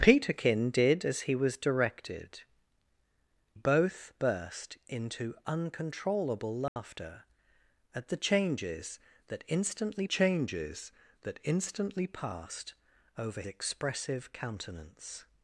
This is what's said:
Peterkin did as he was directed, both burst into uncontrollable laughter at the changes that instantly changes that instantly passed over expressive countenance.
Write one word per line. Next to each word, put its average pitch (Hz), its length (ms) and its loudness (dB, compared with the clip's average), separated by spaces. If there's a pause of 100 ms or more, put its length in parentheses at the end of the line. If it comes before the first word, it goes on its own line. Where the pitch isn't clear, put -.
Peterkin 127 680 6
did 135 340 6
as 143 160 0
he 135 140 0
was 127 220 2
directed, 117 840 -2 (1120)
both 156 680 2
burst 92 600 -2 (100)
into 117 560 -4
uncontrollable 160 1160 -2
laughter 107 680 -8 (680)
at - 160 -8
the 175 80 -2
changes 127 840 0 (280)
that - 220 -10
instantly 196 580 -2
changes 123 880 0 (300)
that - 240 -8
instantly 185 600 -2
passed - 720 -10 (420)
over 110 280 -4
expressive - 880 -6
countenance. 95 880 -10 (200)